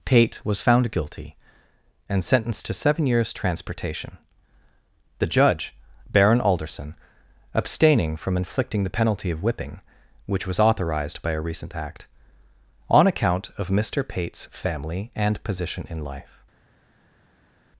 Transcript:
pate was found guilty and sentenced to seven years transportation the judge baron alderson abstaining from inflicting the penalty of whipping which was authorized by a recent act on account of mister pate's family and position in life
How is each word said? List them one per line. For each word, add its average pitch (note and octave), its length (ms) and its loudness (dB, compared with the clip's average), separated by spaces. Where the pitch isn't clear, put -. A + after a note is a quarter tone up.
pate A#2 380 4
was G#2 180 0
found A#2+ 300 2
guilty D2+ 440 -6
and G2 140 0
sentenced A#2 420 2
to - 80 -4
seven D3+ 340 2
years A#2+ 260 2
transportation - 840 -4
the F#2+ 80 0
judge A#2+ 480 2
baron G#2 300 6
alderson D#2+ 540 -2
abstaining G#2+ 640 4
from F#2+ 180 -4
inflicting G2 480 -2
the F#2+ 60 -4
penalty A2 400 -2
of E2 140 -4
whipping D#2 360 -4
which G2 220 -4
was F#2 120 0
authorized E2 640 0
by E2 100 -2
a D#2 100 -2
recent E2 340 -6
act D2+ 320 -10
on D#3 180 6
account F#2+ 500 0
of F2+ 120 -4
mister G#2 340 0
pate's - 440 -6
family E2 680 -6
and G#2 280 0
position F2 460 -4
in D#2+ 140 -6
life C#2 380 -10